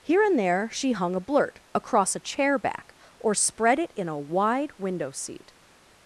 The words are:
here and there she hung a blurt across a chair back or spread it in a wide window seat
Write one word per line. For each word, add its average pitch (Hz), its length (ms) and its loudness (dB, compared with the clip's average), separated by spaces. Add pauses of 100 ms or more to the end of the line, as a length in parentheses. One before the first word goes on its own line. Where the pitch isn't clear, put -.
here 370 220 2
and 392 140 4
there 190 360 2
she 262 200 -2
hung 185 220 -2
a 185 40 0
blurt 240 400 0 (160)
across 208 400 2
a 180 60 -8
chair 277 360 0
back - 380 -6 (240)
or 214 160 0
spread 226 440 2
it 330 180 -4
in 185 100 -4
a 156 100 -6
wide 208 600 0
window 180 320 -4
seat - 400 -12 (560)